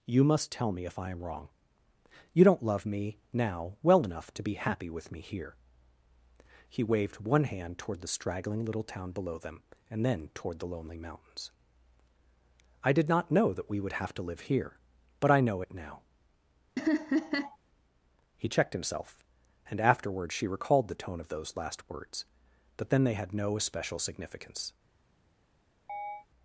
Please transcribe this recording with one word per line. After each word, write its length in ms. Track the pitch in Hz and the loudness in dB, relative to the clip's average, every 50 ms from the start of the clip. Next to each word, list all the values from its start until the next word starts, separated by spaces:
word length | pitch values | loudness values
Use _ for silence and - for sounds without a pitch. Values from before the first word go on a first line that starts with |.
| _ | _
"You 180 | - 120 127 139 | 4 6 6 6
must 280 | 147 151 147 - - | 6 6 4 0 -4
tell 200 | - - 123 110 | -4 -2 -2 -2
me 140 | 92 87 90 | -2 -4 -6
if 120 | 85 - | -8 -6
I 140 | - 92 92 | -6 -6 -6
am 120 | 92 85 87 | -6 -6 -6
wrong. 260 | 85 78 73 76 73 _ _ _ _ _ _ _ _ _ _ _ _ - - - _ _ | -6 -6 -8 -8 -12 _ _ _ _ _ _ _ _ _ _ _ _ -20 -20 -20 _ _
You 100 | 160 175 | 8 10
don't 200 | 202 175 - 120 | 10 8 6 2
love 220 | 110 104 98 - | 0 0 0 0
me 340 | 107 101 101 101 104 104 - _ _ | -2 -2 -2 -4 -4 -6 -10 _ _
now 460 | - 117 120 107 90 85 85 90 104 _ - | 0 0 0 0 0 -4 -6 -8 -8 _ 6
well 200 | 165 185 180 135 | 6 8 8 6
enough 300 | 92 85 85 - - _ | 2 -4 -8 -10 -10 _
to 100 | - 104 | -4 -4
be 120 | 107 101 | -2 -4
happy 340 | - - - 101 - 95 85 | 0 -2 -2 -2 -2 -6 -6
with 220 | 80 82 - - | -6 -8 -8 -10
me 100 | - 80 | -12 -12
here" 340 | - - 110 92 76 69 - _ _ _ _ _ _ _ _ _ _ _ _ _ _ _ _ _ - - - - - | -10 -8 -8 -8 -8 -8 -12 _ _ _ _ _ _ _ _ _ _ _ _ _ _ _ _ _ -20 -20 -20 -20 -20
he 160 | _ - - 117 | _ -4 -2 2
waved 360 | 104 113 107 101 101 - - | 2 2 2 2 -2 -4 -8
one 240 | 98 110 139 151 147 | 0 2 4 4 4
hand 340 | 120 107 92 87 85 87 | 2 -4 -6 -6 -8 -10
toward 240 | - - - 101 90 | -8 -6 -6 -6 -6
the 60 | 80 | -6
straggling 580 | - - - - 95 87 92 113 107 104 110 117 | -8 -8 -4 -4 -4 -4 -2 -2 -2 -2 -2 -2
little 200 | 110 107 110 107 | -2 -2 -4 -6
town 260 | - - 98 92 92 | -6 -8 -8 -8 -6
below 260 | 90 104 92 87 82 | -6 -6 -6 -4 -6
them 240 | 80 - 82 78 78 _ _ - _ _ _ | -6 -8 -10 -12 -12 _ _ -20 _ _ _
and 120 | 107 110 113 | -2 0 0
then 260 | 131 120 82 76 71 _ | 0 0 -2 -4 -10 _
toward 240 | - - 95 82 | -8 -6 -6 -6
the 80 | 80 95 | -6 -6
lonely 320 | 87 87 82 80 80 85 | -6 -6 -8 -8 -10 -12
mountains 540 | 82 82 85 80 - _ - _ - - - _ _ _ _ _ _ _ _ _ _ _ _ _ _ _ _ _ _ _ _ _ _ _ _ _ _ - | -12 -10 -12 -12 -14 _ -20 _ -16 -16 -16 _ _ _ _ _ _ _ _ _ _ _ _ _ _ _ _ _ _ _ _ _ _ _ _ _ _ 2
"I 100 | 131 139 | 4 4
did 140 | 165 156 156 | 4 4 4
not 200 | 165 175 - - | 4 2 4 4
know 240 | 143 190 233 135 92 | 4 4 4 4 2
that 160 | 92 - - | -2 -4 -4
we 100 | 104 101 | -4 -2
would 140 | 95 95 - | -2 -4 -4
have 220 | - 98 - - | -4 -6 -4 -4
to 80 | - 92 | -6 -6
live 260 | 87 85 - - - | -6 -6 -8 -2 0
here 300 | 139 123 76 - - _ _ _ _ _ _ _ _ _ | 0 0 0 -2 -10 _ _ _ _ _ _ _ _ _
but 100 | - 143 | 6 6
I 100 | 143 139 | 8 8
know 220 | 127 113 101 90 | 6 4 2 0
it 140 | 92 _ - | -4 _ -10
now" 300 | 90 82 78 - - _ _ _ _ _ _ _ _ _ _ _ _ _ _ _ 262 - 320 302 - - - 262 311 - - 294 285 - - - _ _ _ _ _ _ _ _ _ _ _ _ _ _ _ _ | -12 -12 -12 -14 -16 _ _ _ _ _ _ _ _ _ _ _ _ _ _ _ -2 0 2 2 2 0 0 0 0 0 0 -4 -4 -4 -8 -14 _ _ _ _ _ _ _ _ _ _ _ _ _ _ _ _
he 120 | _ - 107 | _ -6 0
checked 240 | - - 143 - - | 2 2 2 2 -2
himself, 500 | 92 82 - - - - - - _ _ _ _ _ _ _ _ _ _ | -6 -6 -4 -6 -6 -8 -10 -16 _ _ _ _ _ _ _ _ _ _
and 120 | - - 101 | -8 -4 4
afterward 540 | 107 117 120 - - 104 95 95 90 82 - | 6 6 6 6 0 -6 -4 -4 -6 -6 -4
she 140 | - 120 | -4 -2
recalled 420 | 95 95 - - - 147 135 117 92 | -2 -2 -4 2 4 4 4 4 0
the 100 | 87 - | -8 -8
tone 220 | - - 90 82 | -8 -8 -8 -8
of 80 | 73 - | -6 -6
those 260 | - 78 78 - - | -8 -8 -8 -8 -8
last 340 | 85 82 76 - - - _ | -6 -6 -6 -8 -10 -12 _
words, 360 | - - - _ - - - _ _ _ _ _ _ _ _ _ _ | -12 -12 -12 _ -12 -12 -12 _ _ _ _ _ _ _ _ _ _
but 140 | - 123 - | -8 0 2
then 160 | 143 135 135 | 4 4 4
they 80 | 123 110 | 2 2
had 180 | 101 104 92 | -2 -4 -4
no 240 | 107 104 104 104 104 | -4 -2 -2 0 0
especial 440 | 107 - - - 85 85 - 87 82 | -2 -2 -4 -4 -6 -6 -6 -6 -6
significance. 760 | - - - - 85 - - - - - - - - - _ _ _ _ _ _ _ _ _ _ _ _ _ _ _ _ _ _ _ _ _ _ _ - 807 831 807 831 831 831 831 _ _ _ | -6 -6 -8 -10 -12 -12 -12 -16 -16 -14 -12 -10 -10 -10 _ _ _ _ _ _ _ _ _ _ _ _ _ _ _ _ _ _ _ _ _ _ _ -12 -10 -10 -8 -10 -12 -12 -16 _ _ _